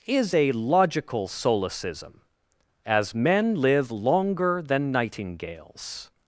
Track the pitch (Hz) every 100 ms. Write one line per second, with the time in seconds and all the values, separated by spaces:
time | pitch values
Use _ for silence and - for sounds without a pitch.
0 | - 269 214 170 143 117 117 175 185 156
1 | - 117 95 - 127 107 92 - 92 76
2 | 76 - _ _ _ _ _ _ - 107
3 | 104 113 135 196 226 202 131 139 127 110
4 | 113 175 196 180 180 175 147 135 143 127
5 | 117 - 95 87 82 82 76 - - -
6 | - _